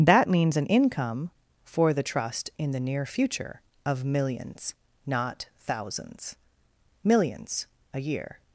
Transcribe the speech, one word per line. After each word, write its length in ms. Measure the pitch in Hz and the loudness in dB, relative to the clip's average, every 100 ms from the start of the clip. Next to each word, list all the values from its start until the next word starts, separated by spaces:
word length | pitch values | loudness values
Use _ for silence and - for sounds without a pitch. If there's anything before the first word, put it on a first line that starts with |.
That 220 | 160 214 - | 8 6 6
means 300 | 180 165 151 | 4 4 2
an 80 | |
income 640 | 143 226 269 - 120 117 170 _ _ _ | 2 4 4 0 -4 -4 -8 _ _ _
for 300 | - - 165 | -8 2 2
the 80 | 143 | 2
Trust 480 | 135 139 113 - - - | -2 -4 -4 -8 -10 -6
in 140 | 151 | -4
the 80 | 131 | -2
near 240 | 127 139 | -2 -4
future 560 | 139 - 269 - - - _ _ | -4 -2 -2 -2 -10 -14 _ _
of 220 | 143 131 135 | -4 -2 0
millions: 680 | 139 135 123 - - - - _ _ - | 0 0 -2 -8 -12 -14 -14 _ _ -4
not 420 | 127 123 - - _ | -2 -2 -8 -16 _
thousands 760 | - 117 101 - - - - - _ _ _ _ _ _ | -6 -4 -4 -8 -10 -14 -16 -16 _ _ _ _ _ _
millions 640 | 196 233 165 - - - - _ _ | 4 4 4 -4 -10 -10 -12 _ _
a 60 | 135 | -8
year. 400 | 139 123 - - _ | -4 -6 -6 -14 _